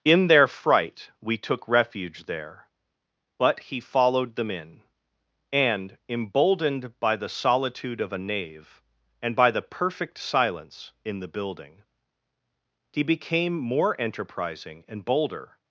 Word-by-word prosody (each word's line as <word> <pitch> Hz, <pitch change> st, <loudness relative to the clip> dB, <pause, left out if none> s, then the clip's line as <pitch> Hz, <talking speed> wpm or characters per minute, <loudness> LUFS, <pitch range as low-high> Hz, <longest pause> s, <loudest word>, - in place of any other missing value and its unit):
In 175 Hz, +4 st, +7 dB
their 145 Hz, -5 st, +10 dB
fright, -, -, +1 dB
we 115 Hz, +1 st, -1 dB
took -, -, -4 dB
refuge 115 Hz, -8 st, +1 dB
there, -, -, -9 dB, 0.7 s
but -, -, +3 dB
he 130 Hz, -, -7 dB
followed 125 Hz, -1 st, +2 dB
them 115 Hz, -2 st, -3 dB
in, 85 Hz, -4 st, -9 dB, 0.7 s
and, 110 Hz, -9 st, +2 dB
emboldened 130 Hz, -, 0 dB
by 110 Hz, -1 st, +2 dB
the 105 Hz, -, -7 dB
solitude 125 Hz, -1 st, -1 dB
of -, -, -4 dB
a -, -, -4 dB
nave, 85 Hz, -6 st, -7 dB, 0.4 s
and 120 Hz, -1 st, -3 dB
by 125 Hz, -1 st, +7 dB
the -, -, -2 dB
perfect 185 Hz, 0 st, -4 dB
silence -, -, -2 dB
in 105 Hz, -3 st, -5 dB
the 90 Hz, -, -9 dB
building, 95 Hz, +1 st, -9 dB, 1.1 s
he 150 Hz, -, 0 dB
became 165 Hz, +2 st, 0 dB
more 130 Hz, -3 st, 0 dB
enterprising 85 Hz, -7 st, -6 dB
and 105 Hz, -3 st, -12 dB
bolder. 145 Hz, +3 st, -2 dB
120 Hz, 130 wpm, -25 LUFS, 105-140 Hz, 1.1 s, their